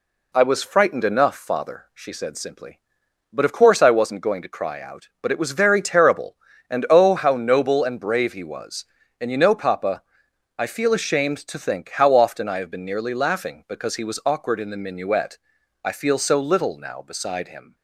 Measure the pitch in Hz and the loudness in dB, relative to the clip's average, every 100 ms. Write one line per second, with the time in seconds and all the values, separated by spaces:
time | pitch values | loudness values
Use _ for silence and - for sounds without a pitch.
0 | _ _ _ 127 127 135 - 196 202 139 | _ _ _ 0 2 0 0 0 0 0
1 | 104 110 135 - - 82 73 - _ _ | -2 2 0 -2 -6 -6 -6 -16 _ _
2 | - - 82 76 90 - - _ _ _ | -16 -10 -10 -10 -14 -14 -20 _ _ _
3 | _ _ _ 117 143 - 233 208 139 113 | _ _ _ -2 -2 6 6 8 6 6
4 | 107 98 110 95 85 - 85 73 67 71 | 0 -2 -4 -4 -8 -8 -8 -8 -14 -18
5 | _ _ 123 139 151 139 202 202 196 175 | _ _ -6 -4 -4 0 2 2 2 4
6 | 156 80 - _ _ _ _ 127 123 160 | 4 4 -6 _ _ _ _ -6 6 6
7 | 190 185 147 127 117 135 135 139 127 120 | 6 4 0 0 2 2 4 0 0 -4
8 | 98 117 120 98 80 69 53 - - _ | -4 -2 -2 -6 -12 -12 -12 -14 -16 _
9 | _ _ 120 131 180 214 143 104 98 90 | _ _ -6 2 2 4 0 0 -2 -4
10 | _ _ _ _ _ - 120 - 226 226 | _ _ _ _ _ -8 -8 -2 -2 0
11 | - 151 143 143 - - - 95 - - | 0 0 0 -6 -10 -8 -4 -6 -6 2
12 | 143 131 117 - 104 95 90 92 92 104 | 6 6 4 0 -6 -6 -8 -10 -6 -6
13 | 120 123 143 180 87 69 _ 101 117 - | -6 -4 -4 -4 -8 -14 _ -8 -8 -6
14 | 110 110 139 151 - 110 104 101 98 92 | -8 -4 -4 -4 -4 -6 -6 -10 -10 -8
15 | 95 104 - - _ _ _ _ - - | -2 -2 -2 -12 _ _ _ _ -10 -4
16 | 143 135 - 143 139 180 135 73 69 64 | -2 -2 0 0 0 -2 -2 -8 -14 -16
17 | - - 104 90 87 71 65 _ | -14 -10 -8 -8 -8 -14 -20 _